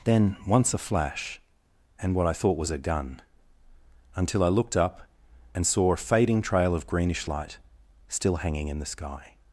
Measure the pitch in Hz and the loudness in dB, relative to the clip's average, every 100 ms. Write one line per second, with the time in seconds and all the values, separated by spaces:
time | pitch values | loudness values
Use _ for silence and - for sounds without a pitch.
0 | - 113 101 98 98 117 123 - - 92 | 4 4 4 0 2 2 2 -2 -2 -2
1 | 71 - - - _ _ _ _ _ - | -2 -6 -12 -14 _ _ _ _ _ -6
2 | 92 92 85 82 101 80 76 76 69 78 | -2 0 0 2 0 0 -2 -4 -2 -4
3 | 67 65 _ _ _ _ - - - - | -4 -12 _ _ _ _ -20 -20 -20 -20
4 | - - 90 101 90 101 117 92 87 - | -12 -4 -2 2 2 2 0 2 0 -2
5 | - _ - - - 90 87 - 90 87 | -20 _ -20 -20 -12 -4 -2 2 2 2
6 | - 113 117 110 107 95 90 85 - 87 | 0 2 4 2 0 2 2 0 -2 0
7 | 87 82 - 76 76 - - - _ _ | 0 -2 -4 -6 -8 -16 -20 -20 _ _
8 | - - 98 82 87 76 73 73 73 - | -10 -2 0 0 -2 -2 -4 -6 -8 -10
9 | 73 69 - _ _ | -10 -12 -16 _ _